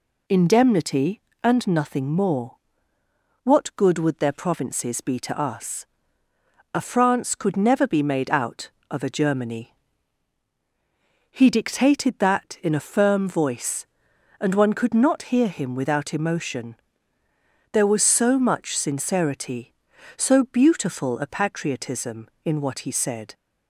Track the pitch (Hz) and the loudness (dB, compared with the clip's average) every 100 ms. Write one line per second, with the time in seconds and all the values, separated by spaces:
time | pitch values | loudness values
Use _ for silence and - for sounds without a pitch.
0 | _ _ _ 190 170 220 262 196 - 139 | _ _ _ 2 6 6 6 4 2 0
1 | 147 208 _ _ 233 247 208 165 139 147 | 0 -4 _ _ 0 0 2 0 0 -4
2 | 135 165 196 139 120 _ _ _ _ _ | -2 0 0 -2 -6 _ _ _ _ _
3 | _ _ _ _ 247 294 - - 196 170 | _ _ _ _ 2 2 2 2 2 4
4 | 160 151 143 - 185 165 127 - 123 117 | -2 0 -2 -2 -4 -4 -4 -6 -6 -6
5 | - 123 - - 143 110 - - - _ | -4 -6 -6 -6 -6 -6 -12 -14 -16 _
6 | _ _ _ _ _ _ _ - - 247 | _ _ _ _ _ _ _ -8 -2 0
7 | 247 247 - - 202 190 214 262 269 156 | 2 2 -4 -4 -2 0 2 2 2 0
8 | 147 135 131 143 117 - - _ _ 135 | 0 -2 0 0 -2 -8 -20 _ _ -8
9 | 135 - 147 131 117 117 117 _ _ _ | -6 -2 0 0 -4 -10 -12 _ _ _
10 | _ _ _ _ _ _ _ _ _ _ | _ _ _ _ _ _ _ _ _ _
11 | _ _ _ - 262 226 - - 269 285 | _ _ _ 4 4 4 -2 0 2 2
12 | 262 - 190 196 _ - 170 151 - - | -2 0 0 0 _ -6 -2 -2 -2 2
13 | 202 202 190 175 143 120 - - - _ | 2 2 -2 -2 -2 -4 -8 -10 -12 _
14 | _ _ _ _ 208 196 208 208 240 226 | _ _ _ _ -2 2 2 2 0 2
15 | 285 - - 247 226 - 131 127 135 147 | 2 0 -2 0 0 -2 -6 -4 -2 -2
16 | 143 151 160 165 - 127 117 - _ _ | -2 -4 -2 -4 -6 -10 -10 -18 _ _
17 | _ _ _ _ _ _ _ 220 202 208 | _ _ _ _ _ _ _ 2 4 4
18 | - - 240 262 247 156 - - - 139 | 2 2 2 2 2 0 -4 -6 -4 -4
19 | - 185 156 135 - 123 117 _ _ _ | -2 0 -2 -4 -8 -10 -12 _ _ _
20 | - - - 262 254 240 285 330 185 - | -20 -8 2 2 4 4 4 4 -4 -4
21 | 135 117 143 - 202 - 156 127 - 127 | -4 -4 -6 -4 -4 -2 -6 -6 -6 -8
22 | 127 113 110 _ - 156 139 - 135 - | -8 -10 -16 _ -4 -2 -4 -6 -8 -4
23 | - 117 110 - _ _ | -4 -6 -12 -20 _ _